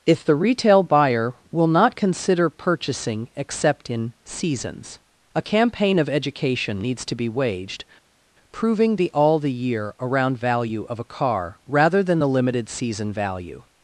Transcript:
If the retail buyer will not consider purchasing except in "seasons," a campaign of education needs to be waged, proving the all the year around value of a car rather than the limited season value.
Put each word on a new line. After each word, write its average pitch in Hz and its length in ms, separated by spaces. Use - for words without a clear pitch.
If 165 180
the 160 80
retail 202 480
buyer 127 540
will 165 160
not 175 300
consider 175 540
purchasing 123 840
except - 540
in 117 240
"seasons," - 760
a 160 60
campaign 208 580
of 143 80
education 135 720
needs 120 240
to - 120
be 117 120
waged, 107 560
proving 226 440
the 180 180
all 151 240
the 147 140
year 120 460
around 131 380
value 120 540
of 110 80
a - 120
car 101 560
rather 160 360
than 175 180
the 147 80
limited 127 400
season 107 460
value. 92 500